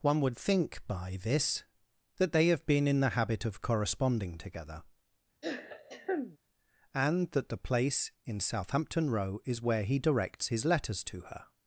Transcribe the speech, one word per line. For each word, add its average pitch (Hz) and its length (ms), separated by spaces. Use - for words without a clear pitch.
One 147 200
would 131 160
think, - 500
by 92 300
this, 113 460
that 185 160
they 165 140
have 170 180
been 143 220
in 139 140
the 135 80
habit 113 360
of 107 160
corresponding 107 760
together, 80 440
and 156 380
that 131 160
the 110 80
place 127 560
in 107 140
Southampton 143 720
Row 98 340
is 117 180
where 113 200
he 120 160
directs 127 500
his 113 160
letters 147 400
to - 180
her. - 260